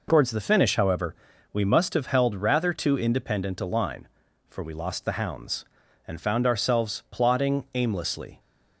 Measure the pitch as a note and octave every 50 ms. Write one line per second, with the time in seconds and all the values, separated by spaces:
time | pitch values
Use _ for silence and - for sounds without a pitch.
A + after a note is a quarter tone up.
0 | _ - E3 D#3 C3+ - A2 A2 - - G#3 G3 C3+ - - - G2+ F#2+ F#2 D#2+
1 | F2+ E2 - _ _ _ _ _ _ _ - G#2 G2+ G2 A#2 D#3+ F#3 - - D#3
2 | C3 - - B2+ B2+ A#2+ G#2 F#2+ G2 G#2+ C3 D#3 E3+ F3+ E3+ - - D3 C#3 G#2
3 | G#2+ A#2 A#2 B2+ - - A2 G2+ F#2 G2 F#2 - G2 F2+ G2+ A2+ G#2 D#2 A#1+ G1+
4 | - - _ _ _ _ _ _ _ _ - - E2+ D#2 D#2+ D#2+ E2+ F2+ - -
5 | _ - F#2 A2 G#2+ F#2 D2 A1+ A1+ - - - - _ _ _ _ _ _ _
6 | _ - E2+ E2 - G#2+ G#2+ A#2+ B2 B2+ A#2+ G#2+ - - B2 A#2 A2+ G#2+ - -
7 | _ _ - - A#2+ A#2+ B2 B2+ C#3 C#3 C#3 C#3 B2+ _ - B2+ B2 A#2+ G#2 F2+
8 | E2 - - D#2+ C2+ G1+ - - _ _ _ _ _ _ _ _